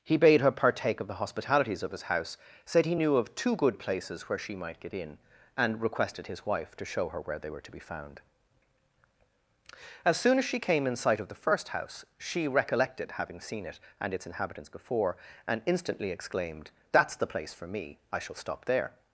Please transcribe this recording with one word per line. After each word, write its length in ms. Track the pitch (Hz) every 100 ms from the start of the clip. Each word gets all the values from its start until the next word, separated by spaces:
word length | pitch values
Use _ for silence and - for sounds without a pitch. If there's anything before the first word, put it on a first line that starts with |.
He 140 | - 156
bade 240 | 160 151
her 100 | 135
partake 480 | 131 127 - 120 101
of 80 | 101
the 140 | 98
hospitalities 640 | 101 - - 143 120 92
of 80 | 92
his 120 | 92
house, 340 | - 87 82 - - -
said 200 | - 170
he 100 | 156
knew 240 | 170 156 135
of 180 | 104
two 200 | - 247
good 240 | 226 139 101
places 500 | - 95 - 85 -
where 100 | 98
she 160 | -
might 240 | 98 85 82
get 140 | 87
in, 240 | 98 80 73 _ _ _ -
and 240 | 117 110
requested 460 | 113 - 104 - 87
his 180 | 92
wife 320 | - 92 78 -
to 80 |
show 240 | 95 - 85
her 120 | 82
where 180 | - 76
they 100 | 78
were 120 | 73
to 100 | -
be 80 | 85
found. 420 | - 82 71 69 _ _ _ _ _ _ _ _ _ _ _ _ _ _ - - - -
As 140 | 180 165
soon 200 | 247 262
as 80 | 254
she 140 | 247
came 280 | - 156 135
in 80 | 120
sight 240 | 127 110
of 100 | 95
the 60 | -
first 340 | - - -
house, 360 | 82 - - - _
she 300 | - 175 151
recollected 680 | 135 123 120 127 - 82
having 260 | - 87 87
seen 260 | - 110 85
it 140 | - - _
and 140 | 101
its 120 | 92 -
inhabitants 440 | 85 95 - 80
before, 480 | - - 120 95 - - - -
and 140 | 113
instantly 460 | 175 175 - - 101
exclaimed, 600 | 85 - 95 85 78 - _ _
'That's 240 | - 147
the 120 | - 107
place 260 | 85 78
for 140 | - 87
me; 320 | 104 76 - _
I 80 | 87
shall 160 | -
stop 300 | 90 - 76
there.' 280 | - 127 73 _ _